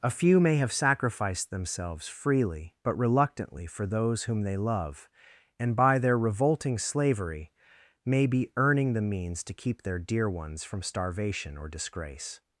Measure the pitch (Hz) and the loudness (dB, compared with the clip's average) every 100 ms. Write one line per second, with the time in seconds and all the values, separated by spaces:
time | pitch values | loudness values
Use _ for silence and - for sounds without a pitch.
0 | 120 - 175 185 170 151 127 - 139 139 | -4 2 6 6 6 4 0 2 2 2
1 | 123 - 101 90 - 95 90 - 87 80 | 0 -2 -4 -4 -6 -6 -6 -6 -6 -8
2 | - - 143 135 107 80 85 _ 123 113 | -12 -6 0 2 2 -2 -12 _ -4 0
3 | 120 127 143 - 92 69 85 - 98 110 | 2 4 2 -2 -10 -8 -12 -6 -2 0
4 | 117 113 - 110 101 98 107 107 78 73 | 0 0 -2 -2 -2 -2 -2 -2 -4 -10
5 | - _ - - _ _ 120 113 131 135 | -20 _ -20 -20 _ _ -2 4 4 4
6 | 123 123 113 104 139 160 139 117 - 147 | 4 4 2 2 2 2 0 -2 -2 0
7 | 143 107 87 78 82 _ _ - _ _ | 2 2 -2 -6 -12 _ _ -20 _ _
8 | 123 131 139 127 120 - 135 143 135 113 | 0 2 4 2 0 2 4 4 2 2
9 | 104 98 87 85 - 98 127 113 95 90 | 0 -2 -4 -6 -8 -6 -4 -4 -4 -4
10 | 85 113 110 87 78 76 - 98 - 98 | -2 -2 0 -2 -8 -10 -8 -8 -6 -4
11 | 92 90 104 98 - 73 78 78 - 90 | -4 -2 -4 -4 -8 -10 -10 -10 -8 -8
12 | 76 67 - - _ _ | -10 -10 -14 -14 _ _